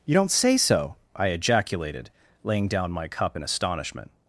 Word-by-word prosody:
"You 150 - +1
don't 195 0 +4
say 255 +1 +5
so?" 75 - +3 0.2
I 95 - 0
ejaculated, 85 - -1 0.3
laying 105 -1 -1
down 95 -3 -2
my 80 -2 -6
cup - - -4
in - - -8
astonishment. - - -4
95 Hz, 170 wpm, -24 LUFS, 85-120 Hz, 0.3 s, say